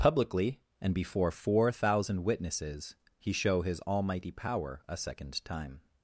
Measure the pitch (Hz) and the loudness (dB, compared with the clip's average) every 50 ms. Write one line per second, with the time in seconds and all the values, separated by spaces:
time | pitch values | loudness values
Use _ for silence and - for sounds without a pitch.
0 | - 151 160 143 117 - - 92 95 120 135 _ _ _ _ _ - 95 90 92 | 6 6 6 6 2 2 2 0 2 0 -2 _ _ _ _ _ 0 0 2 2
1 | 90 - - 101 90 85 - - - 104 104 110 113 120 117 - - 104 104 104 | -2 -2 0 2 2 2 0 -2 0 2 4 4 4 4 2 2 2 2 4 2
2 | 98 - 101 90 87 104 117 - 92 82 - - 78 76 73 73 - - - _ | 2 0 -2 0 0 0 0 0 -2 -6 -4 -4 -6 -6 -8 -8 -12 -14 -16 _
3 | _ _ _ _ - 101 95 - - 104 95 90 85 92 87 - - - 98 101 | _ _ _ _ -4 -2 -2 0 2 2 2 4 2 0 -2 -4 -2 -2 0 0
4 | 98 95 92 90 90 92 - - - - 123 104 78 69 65 69 _ - 80 - | 0 0 -2 -4 -6 -8 -10 -6 -6 -4 -2 -2 -4 -4 -8 -10 _ -10 -8 -6
5 | - - 65 - - 67 64 - _ - 87 80 76 69 65 69 _ _ _ _ | -6 -8 -8 -8 -12 -8 -8 -10 _ -6 -6 -6 -6 -8 -12 -14 _ _ _ _